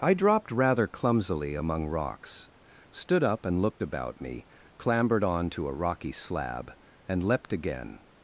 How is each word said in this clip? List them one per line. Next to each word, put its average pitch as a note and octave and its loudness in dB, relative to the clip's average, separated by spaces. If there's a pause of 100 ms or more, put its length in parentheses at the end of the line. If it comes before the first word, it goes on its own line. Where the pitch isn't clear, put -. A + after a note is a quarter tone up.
I F3+ 4
dropped G#3 2
rather B2 4
clumsily F2+ 0
among D#2+ -2
rocks, D2+ -6 (400)
stood - 0
up A2 0
and F2+ 2
looked G#2 0
about C2+ -6
me, B1 -10 (300)
clambered A#2 2
on F2 2
to D#2 -4
a C#2 -4
rocky E2+ -4
slab, B1+ -6 (340)
and F#2 0
leapt A2 0
again.... B1+ -6 (240)